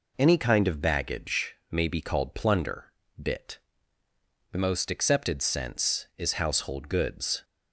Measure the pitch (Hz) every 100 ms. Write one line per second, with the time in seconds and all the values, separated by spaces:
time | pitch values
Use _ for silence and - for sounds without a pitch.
0 | _ - 143 175 120 107 92 73 80 73
1 | - 60 - - - - _ 82 82 82
2 | - 73 65 - 113 98 64 50 - _
3 | _ - 76 - - - _ _ _ _
4 | _ _ _ _ _ 92 95 90 - 90
5 | - 143 - 73 - - 60 - - -
6 | - - 87 - 80 73 - 69 71 92
7 | 69 - - - _ _ _